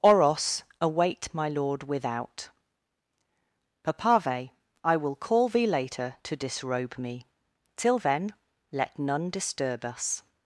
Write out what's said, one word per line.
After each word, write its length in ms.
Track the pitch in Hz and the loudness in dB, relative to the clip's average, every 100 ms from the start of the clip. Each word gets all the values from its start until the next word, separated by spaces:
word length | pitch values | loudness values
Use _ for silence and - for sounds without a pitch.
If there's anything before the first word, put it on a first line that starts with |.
Oros, 600 | 202 208 147 156 - - - _ | 8 8 6 4 -2 -4 -8 _
await 520 | 165 156 180 - - | 0 2 0 0 -8
my 160 | 160 151 | -4 -2
lord 360 | 147 139 139 | -2 -2 -4
without. 680 | 143 139 127 120 120 - - _ _ _ _ _ _ _ _ _ _ _ _ _ | -4 -4 -2 -4 -8 -14 -18 _ _ _ _ _ _ _ _ _ _ _ _ _
Papave, 680 | - - 226 226 143 123 131 _ _ _ | -8 -2 2 4 2 -4 -8 _ _ _
I 140 | 165 165 | 0 2
will 180 | 147 | 0
call 320 | 139 - 226 247 | -6 0 2 4
thee 200 | 240 226 | 2 2
later 480 | 156 131 - 123 - | 0 -2 -6 -8 -8
to 120 | - | -10
disrobe 640 | 143 131 - 131 123 127 - | -8 -6 -8 -4 -4 -4 -8
me. 300 | 123 123 - _ _ _ _ - | -8 -10 -14 _ _ _ _ -2
Till 220 | 240 247 | 0 2
then 340 | 143 143 202 - _ _ _ | 2 0 -2 -10 _ _ _
let 260 | 139 - - | -4 -4 -2
none 320 | 139 143 175 | -2 -2 -2
disturb 560 | 196 - - 135 123 | -6 -8 -4 -4 -4
us." 380 | 120 120 - - _ _ | -8 -8 -8 -8 _ _